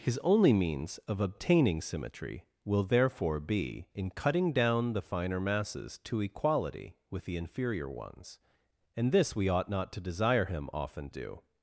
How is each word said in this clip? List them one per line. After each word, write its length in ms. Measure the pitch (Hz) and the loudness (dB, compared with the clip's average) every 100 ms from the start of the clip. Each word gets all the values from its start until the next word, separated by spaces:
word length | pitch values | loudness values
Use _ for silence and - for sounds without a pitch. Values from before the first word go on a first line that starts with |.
His 160 | - 117 | -2 0
only 280 | 165 214 185 | 4 8 8
means 460 | 104 85 71 80 - - | 8 4 0 -6 -8 -6
of 140 | 101 | -2
obtaining 580 | 98 - - 170 123 78 | -2 -2 4 6 6 2
symmetry 680 | - 82 58 - 60 55 _ _ | -4 -6 -6 -8 -10 -10 _ _
will 180 | 101 101 | 0 0
therefore 560 | 95 123 131 - 85 76 | 4 4 4 0 -2 -2
be, 500 | 76 107 67 53 - | -2 -2 -2 -6 -10
in 160 | - 92 | -6 -6
cutting 420 | - 143 170 180 | -2 0 0 0
down 420 | 131 117 117 120 | 2 2 2 0
the 80 | 107 | -2
finer 380 | - 92 92 92 | -4 -4 -2 -2
masses 600 | 95 104 104 67 52 - | 0 -2 -2 -8 -10 -14
to 220 | - 110 | -6 -4
equality 760 | 101 - 151 151 76 - 50 - _ | -4 -2 -2 0 -2 -8 -14 -18 _
with 140 | 92 | -10
the 120 | - 87 | -6 -6
inferior 500 | 85 - 123 98 67 | -6 -4 -4 -4 -6
ones; 520 | 62 50 50 - - _ _ _ _ _ | -8 -12 -14 -20 -20 _ _ _ _ _
and 160 | - 120 | -2 2
this 240 | 190 165 | 4 2
we 120 | 110 95 | 0 2
ought 220 | 90 - | 2 0
not 240 | 101 95 | -4 -4
to 140 | - 90 | -6 -6
desire 380 | 85 113 123 | -2 2 2
him 260 | 90 85 69 | 0 -4 -4
often 380 | 76 71 - 69 | -6 -6 -8 -10
do. 340 | 69 53 50 _ _ | -10 -10 -12 _ _